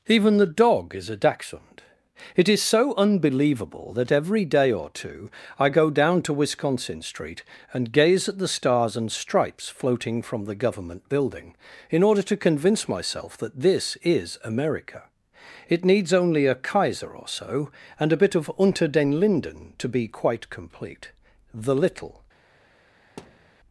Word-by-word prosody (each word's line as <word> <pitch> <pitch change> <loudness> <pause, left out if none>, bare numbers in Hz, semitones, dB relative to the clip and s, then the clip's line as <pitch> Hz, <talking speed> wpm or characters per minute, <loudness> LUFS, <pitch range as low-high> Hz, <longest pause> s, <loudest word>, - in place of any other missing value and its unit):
Even 215 -1 +5
the 205 -1 +5
dog 160 - +2
is 95 0 -10
a 110 - -8
dachshund. - - -3 0.5
It 180 +3 +4
is 205 -2 +5
so 225 +6 +3
unbelievable 150 - 0
that 125 0 -3
every 185 +9 +2
day 140 -3 +3
or - - -5
two - - -13 0.3
I 140 +1 +4
go 155 +2 +4
down 155 +4 +3
to 155 - -2
Wisconsin 140 - -3
Street - - -11 0.3
and 125 -3 -4
gaze 165 - +4
at 205 -2 -5
the 185 -2 -3
stars 120 -7 0
and 110 -2 -4
stripes - - -2
floating 120 -2 -3
from 115 -3 -8
the 105 0 -8
government 95 -5 -6
building, 140 -3 -4 0.3
in 160 +4 +3
order 210 -1 +5
to 210 - -2
convince 185 +4 +1
myself - - -6
that - - -10
this 420 +3 +1
is 90 - -1
America. 135 +7 -5 0.7
It 170 +1 0
needs 190 -1 +4
only 170 -6 +3
a 130 - +2
Kaiser 130 - -2
or - - -19
so, 140 +1 -6 0.3
and 155 0 0
a 165 - +4
bit 200 0 +4
of 170 -5 -1
Unter 190 -3 +3
den 145 -1 +1
Linden 205 -1 -1
to - - -5
be 120 -2 -3
quite - - -4
complete. - - -15 0.4
The 120 +4 -2
little 165 +6 -3
150 Hz, 155 wpm, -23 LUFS, 125-190 Hz, 0.7 s, Even